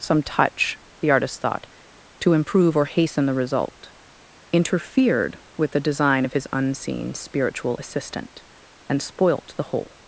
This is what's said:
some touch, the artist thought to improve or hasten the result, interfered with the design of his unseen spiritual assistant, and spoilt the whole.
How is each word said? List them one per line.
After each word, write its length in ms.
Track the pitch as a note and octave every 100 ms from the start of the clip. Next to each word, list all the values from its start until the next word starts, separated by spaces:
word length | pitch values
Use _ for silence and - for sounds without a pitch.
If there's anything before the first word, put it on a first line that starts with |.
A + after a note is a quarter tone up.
some 220 | - D#3
touch, 540 | - - - - - - - -
the 120 | D3+
artist 300 | C3+ C3 -
thought 260 | A#2+ - - - - - - -
to 140 | F3+
improve 420 | D#3+ D3+ G3 F3
or 100 | D3+
hasten 400 | D3 - E3 -
the 80 | C#3
result, 560 | C3 B2+ C3 C2+ - - - - - - - -
interfered 840 | E3+ E3+ F3 - - B3+ B2 D#2 - - -
with 140 | D3+
the 100 | D3
design 440 | C#3+ C#3+ C#3+ C3
of 100 | C3+
his 160 | C#3 -
unseen 640 | C3+ C3+ C3+ - B2 A#2
spiritual 640 | - - C#3+ B2+ - B2 A#2+
assistant, 680 | - - - - - - - - - - -
and 140 | C#3
spoilt 520 | - - F#3 D3+ - -
the 80 |
whole. 320 | D3+ C3 - -